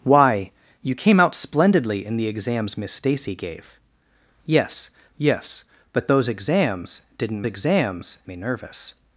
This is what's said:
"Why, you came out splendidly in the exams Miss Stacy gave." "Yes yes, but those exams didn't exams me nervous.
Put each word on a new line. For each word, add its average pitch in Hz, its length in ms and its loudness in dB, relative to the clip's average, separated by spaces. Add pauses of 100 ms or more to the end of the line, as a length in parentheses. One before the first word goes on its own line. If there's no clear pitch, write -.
"Why, 127 480 4 (300)
you 131 140 -2
came 202 240 6
out 180 160 4
splendidly 143 680 2
in 110 120 -4
the 113 100 0
exams 107 500 -4
Miss 101 140 -6
Stacy 135 440 -2
gave." - 420 -12 (680)
"Yes - 440 0 (280)
yes, - 460 -2 (280)
but - 140 -2
those 135 220 2
exams 110 760 -2 (140)
didn't 107 280 -6
exams 107 800 -2
me 92 100 -12
nervous. - 580 -6 (220)